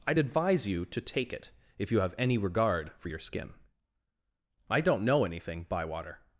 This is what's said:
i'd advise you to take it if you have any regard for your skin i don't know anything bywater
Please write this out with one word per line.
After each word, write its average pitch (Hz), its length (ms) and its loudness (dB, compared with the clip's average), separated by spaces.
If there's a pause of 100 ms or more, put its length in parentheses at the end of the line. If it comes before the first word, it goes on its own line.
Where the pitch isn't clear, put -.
i'd 156 120 4
advise 160 480 2
you 90 200 0
to - 160 -6
take - 320 -4
it - 180 -14 (260)
if 98 140 -2
you 110 80 4
have 92 180 0
any 123 200 2
regard 95 600 0
for - 120 -10
your 78 140 -6
skin - 340 -8 (1160)
i 127 120 4
don't 127 240 2
know 131 180 4
anything 85 400 -6
bywater 82 580 -6 (180)